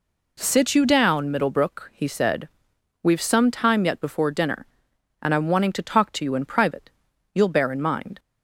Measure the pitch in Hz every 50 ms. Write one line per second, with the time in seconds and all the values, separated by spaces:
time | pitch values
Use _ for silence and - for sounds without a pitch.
0 | _ _ _ _ _ _ _ - - - - 254 277 - - 294 285 240 285 269
1 | 240 190 156 147 143 143 143 143 139 139 - 143 143 - _ - - - _ _
2 | 151 139 - - 131 110 78 - - - _ _ _ _ _ _ _ _ _ _
3 | - 170 170 165 - - - 226 240 247 240 - - 226 226 214 190 165 170 -
4 | - 143 - - 156 147 147 170 170 147 - - - _ _ _ _ _ _ _
5 | _ _ _ _ - 151 151 151 156 160 180 185 202 190 185 - 175 - - 220
6 | 208 - - - 151 139 131 131 139 - - - 220 165 - - _ - _ _
7 | _ _ _ _ _ _ _ 185 208 190 160 156 135 127 131 135 147 160 139 -
8 | - - 202 - _ _ _ _